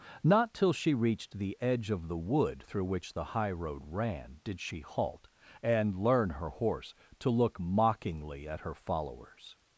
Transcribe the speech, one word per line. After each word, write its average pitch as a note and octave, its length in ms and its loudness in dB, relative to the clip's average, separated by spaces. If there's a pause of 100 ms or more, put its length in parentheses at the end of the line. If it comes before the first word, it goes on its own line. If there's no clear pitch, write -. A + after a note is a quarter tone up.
(240)
Not G#3+ 300 6
till F#3 200 4
she D#3 200 2
reached A2+ 440 0
the G2 240 -2
edge B2 280 0
of F2 180 -2
the E2+ 100 -2
wood E2+ 460 0
through F#2+ 220 -2
which F#2 280 -2
the E2+ 100 -4
high G#2+ 280 -2
road D#2+ 340 -6
ran D2+ 580 -4
did G2 160 -6
she E2 220 -8
halt - 480 -4 (340)
and A2 360 2
learn A2+ 320 4
her D2+ 200 -4
horse F#2+ 440 -4 (260)
to C3 100 0
look A#2 300 2
mockingly E2 880 0
at D#2 120 -6
her D#2+ 140 -6
followers. C#2+ 840 -6 (200)